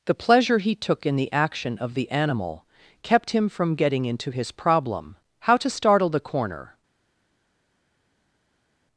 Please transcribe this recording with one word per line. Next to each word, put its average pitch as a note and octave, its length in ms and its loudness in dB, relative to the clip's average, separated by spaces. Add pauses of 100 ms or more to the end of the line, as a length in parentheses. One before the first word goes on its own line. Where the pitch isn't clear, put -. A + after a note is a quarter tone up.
The F3 100 0
pleasure A#3+ 420 4
he G#3+ 160 0
took - 320 -2
in C#3+ 100 0
the C3+ 160 -2
action C#3 460 -2
of A#2+ 160 -6
the B2+ 160 -4
animal A#2+ 560 -4 (380)
kept - 260 2
him G#3+ 200 0
from E3+ 260 -2
getting C#3 300 0
into A#2+ 260 -6
his B2 200 -6
problem. A2+ 680 -2 (240)
How A#3+ 160 4
to B3+ 140 -4
startle G3+ 380 4
The D3+ 120 0
Corner? F2+ 560 -6 (2250)